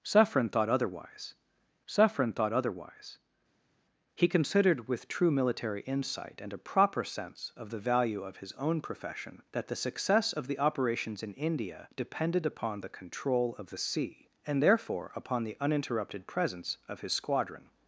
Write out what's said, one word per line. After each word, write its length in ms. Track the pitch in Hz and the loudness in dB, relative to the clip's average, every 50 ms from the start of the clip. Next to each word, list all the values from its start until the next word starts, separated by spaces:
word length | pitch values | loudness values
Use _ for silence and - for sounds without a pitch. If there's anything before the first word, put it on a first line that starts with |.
| _ | _
Suffren 460 | - - 208 220 - - 139 120 107 | 6 6 6 6 8 4 2 2 4
thought 200 | - 117 107 107 | 2 2 4 4
otherwise 680 | 123 131 127 95 92 82 82 - - - - - - _ _ _ _ _ _ _ _ _ _ | 4 2 2 0 -2 -8 -12 -16 -16 -16 -16 -16 -16 _ _ _ _ _ _ _ _ _ _
suffren 460 | - - - 220 208 - - 131 113 | -2 6 6 6 6 6 2 0 0
thought 200 | 98 - 110 107 110 | 2 0 0 2 2
otherwise; 680 | 123 123 120 90 90 78 - - - - - - _ _ _ _ _ _ _ _ _ _ _ _ _ _ _ _ _ _ _ _ | 0 0 0 -4 -4 -12 -14 -18 -18 -18 -18 -20 _ _ _ _ _ _ _ _ _ _ _ _ _ _ _ _ _ _ _ _
he 140 | - 175 170 | 2 2 4
considered, 600 | - 170 147 - - 196 190 190 165 123 113 120 | 4 2 0 4 2 4 4 4 2 2 0 -4
with 200 | 127 110 - _ | -4 -4 -4 _
true 220 | - - 180 170 | -2 2 2 2
military 520 | 147 135 131 127 113 - - 110 104 101 | 4 4 2 0 0 -2 -4 -4 -4 -4
insight 600 | - 127 135 139 131 - - - - - - - | -4 -4 -4 -2 -2 -4 -6 -8 -8 -12 -12 -12
and 140 | 110 101 101 | -10 -10 -10
a 40 | - | -10
proper 460 | _ - - 202 196 196 - 123 104 | _ 0 4 4 4 4 4 -2 -4
sense 480 | - - 113 92 85 - - - - _ | -2 -6 -8 -8 -8 -12 -14 -16 -16 _
of 140 | - 117 104 | -12 -10 -8
the 100 | 113 107 | -8 -4
value 420 | 101 123 120 123 123 117 107 101 | 0 2 4 4 4 2 0 -4
of 160 | 95 95 92 - | -6 -8 -10 -12
his 140 | 98 95 - | -14 -14 -8
own 260 | - 135 156 170 160 | -4 -2 -2 -2 -2
profession, 600 | - - 104 - - - - - - - - - _ _ | -2 -6 -8 -8 -8 -10 -8 -8 -12 -12 -14 -18 _ _
that 140 | - 120 - | -6 -6 -4
the 100 | - 120 | -4 -6
success 560 | - - 131 - - - - 196 226 214 - | -4 -4 -6 -4 -4 2 4 4 4 4 2
of 140 | - 151 127 | -4 -4 -4
the 120 | 131 139 135 | -4 -2 2
operations 680 | 143 151 - - 131 120 117 - - 113 107 98 113 | 0 0 2 2 0 0 0 0 -4 -6 -6 -6 -8
in 100 | 104 98 | -10 -6
India 540 | 123 147 165 165 139 110 90 80 85 90 - - | -4 -2 -2 0 -2 -2 -6 -6 -10 -16 -12 -6
depended 500 | - 127 - - - 160 170 170 180 156 | -6 -6 -6 -2 -2 -2 0 0 0 0
upon 340 | 156 - - - 113 104 101 | -2 -4 -2 -4 -4 -4 -4
the 80 | 95 95 | -8 -10
control 680 | - - 95 87 - - - 139 127 123 123 120 - - | -10 -12 -12 -12 -10 -4 0 2 2 4 2 0 -2 -6
of 120 | 101 - | -10 -10
the 80 | 98 90 | -8 -8
sea, 500 | - - - 160 143 - - _ - _ _ _ _ | -6 -4 -2 -2 -2 -4 -6 _ -20 _ _ _ _
and 160 | - 147 139 | 0 2 4
therefore 480 | 139 175 226 220 - - 101 90 85 92 - | 6 6 6 4 2 -4 -4 -4 -4 -6 -10
upon 260 | - - - 127 120 | -10 -4 -2 -2 -2
the 140 | 113 110 107 _ | -2 -4 -4 _
uninterrupted 680 | 139 143 156 147 143 - 127 110 101 - - 98 92 - | 0 2 2 2 0 0 -2 -2 -2 -2 -8 -10 -10 -6
presence 500 | - 180 180 131 92 87 87 - - - _ - | -2 -2 0 0 -2 -6 -8 -8 -10 -10 _ -12
of 120 | 104 - | -10 -8
his 120 | - 92 | -6 -6
squadron. 580 | - - - - 139 131 113 - 82 76 - - _ _ _ | -6 -6 -2 0 0 0 0 -2 -8 -16 -18 -20 _ _ _